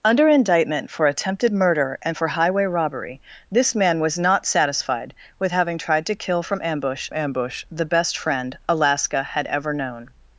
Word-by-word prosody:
Under 235 +8 +6
indictment 180 - +3
for 155 - 0
attempted 190 - +1
murder 165 -9 +1
and 165 0 -3
for 165 - 0
highway 175 +5 +1
robbery, 155 -8 -3 0.3
this 250 +4 +3
man 180 -6 +3
was 160 +1 0
not 180 +3 +2
satisfied 140 -4 0 0.2
with 190 -1 -1
having 175 -2 0
tried 155 -1 0
to 215 - -1
kill 180 -4 -2
from 195 +3 -4
ambush 145 -5 -4
ambush 135 -5 -4
the 165 0 -4
best 170 +1 +1
friend 130 -4 -3
Alaska 145 -4 +2
had 145 +2 -4
ever 145 +1 -2
known. 125 -5 -7
165 Hz, 170 wpm, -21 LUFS, 145-185 Hz, 0.3 s, Under